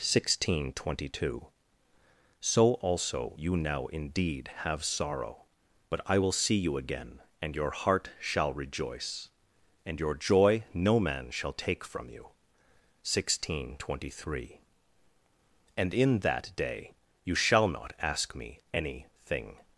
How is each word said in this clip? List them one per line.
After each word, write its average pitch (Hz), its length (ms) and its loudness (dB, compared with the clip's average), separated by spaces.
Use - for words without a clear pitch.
Sixteen - 680 0
twenty 73 440 -6
two. 64 280 -4
So 117 420 6
also 71 540 0
you 82 220 0
now 73 300 0
indeed 76 640 -2
have 78 220 -4
sorrow: - 640 -4
but - 160 -2
I 98 140 6
will 95 120 4
see - 240 2
you 82 220 0
again 65 440 -8
and 78 140 -6
your 76 160 -2
heart - 480 0
shall 73 340 0
rejoice. 69 760 -6
And 78 120 -4
your 78 140 0
joy 101 580 6
no 101 280 4
man 67 320 -2
shall 71 220 -6
take - 300 -4
from - 280 -12
you. - 160 -16
Sixteen 71 760 -2
twenty 69 400 -6
three. 67 400 -6
And 92 200 0
in 127 240 4
that 67 360 -2
day 62 360 -4
you 90 80 -2
shall 110 340 4
not 67 320 -4
ask - 360 -4
me - 260 -12
any 73 320 -4
thing. 52 340 -6